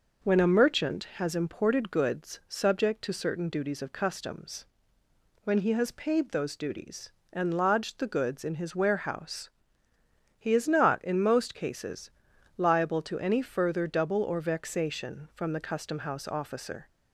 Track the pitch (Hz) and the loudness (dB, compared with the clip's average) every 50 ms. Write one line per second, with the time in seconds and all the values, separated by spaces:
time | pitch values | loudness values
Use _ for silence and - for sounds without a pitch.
0 | _ _ _ _ _ 202 190 185 180 180 180 208 254 302 - - 170 - - - | _ _ _ _ _ 4 6 6 6 6 8 8 6 6 4 0 -2 -2 -4 -6
1 | - - - - 185 165 165 170 170 165 - - 214 214 240 269 226 196 - 165 | -8 -12 -8 -4 -4 -2 0 -2 -2 -2 -2 0 0 2 2 2 -2 0 0 2
2 | 143 123 120 151 - - - - _ _ - - - 196 196 190 220 214 220 _ | 2 2 0 -2 -8 -16 -18 -18 _ _ -6 0 2 2 2 4 2 0 0 _
3 | - - 185 - - 170 - 170 175 165 - 151 143 143 143 - 139 135 - - | -6 -8 -6 -2 -2 -2 -2 0 -4 -2 -2 -2 -2 -4 -4 -6 -8 -10 -4 -4
4 | 202 185 - - - - - - - - - - - _ _ _ _ _ _ _ | -4 -4 -4 -4 -10 -10 -10 -10 -14 -14 -14 -16 -16 _ _ _ _ _ _ _
5 | _ _ _ _ _ _ _ _ _ 208 208 208 185 226 220 226 240 240 - - | _ _ _ _ _ _ _ _ _ 0 0 2 2 2 2 2 0 -2 -4 -8
6 | - 311 311 320 294 226 - 151 143 147 - _ 151 147 - - - - - - | -2 0 0 0 0 0 -2 -2 -2 -2 -6 _ -6 -4 -4 -6 -10 -12 -14 -16
7 | - - _ _ _ _ - 180 180 175 165 175 180 190 208 220 220 - - - | -16 -18 _ _ _ _ -4 -2 0 0 0 2 4 4 4 2 0 -4 -6 -6
8 | 262 208 - 151 131 120 139 - - 156 165 147 175 165 - 180 190 202 208 185 | -6 -2 0 0 0 0 -2 -4 -6 -6 -4 -4 -6 -6 -2 0 2 2 2 0
9 | - 156 - - 160 - - - - - _ _ _ _ _ _ _ _ _ _ | -2 -6 -6 -8 -10 -12 -12 -12 -12 -16 _ _ _ _ _ _ _ _ _ _
10 | _ _ _ _ _ _ _ _ _ 226 220 233 233 302 320 320 262 160 - - | _ _ _ _ _ _ _ _ _ 2 2 4 4 4 4 6 6 6 4 2
11 | - 180 180 185 196 214 233 247 233 - - - 175 - - - - - 90 - | -2 0 0 2 4 6 4 4 2 0 -8 -6 -6 -6 -6 -6 -8 -8 -8 -10
12 | - - _ _ _ _ _ _ _ _ _ - 180 170 165 165 165 160 165 160 | -12 -18 _ _ _ _ _ _ _ _ _ 0 2 4 4 4 2 2 0 -4
13 | 151 - - - - 185 214 262 254 - - - 180 175 165 175 170 165 - 165 | -2 -4 -6 -4 0 0 0 0 0 -2 -2 0 0 2 2 0 -2 0 0 0
14 | 160 156 196 208 208 - 170 170 156 170 160 165 - - - 180 160 156 - - | 0 2 0 0 0 0 -2 -2 0 -2 -2 -2 -4 -4 -2 -2 -2 -2 -4 -6
15 | - 123 - 139 147 156 _ - 175 165 156 160 - - 160 151 - - 156 151 | -8 -10 -10 -12 -16 -18 _ -6 -4 -4 -4 -4 -4 -6 -6 -6 -6 -6 -8 -6
16 | - 156 139 139 - - - 151 143 - 135 131 - - - - 151 _ _ _ | -4 -6 -6 -6 -6 -6 -6 -6 -6 -6 -10 -10 -10 -10 -12 -12 -12 _ _ _
17 | _ _ | _ _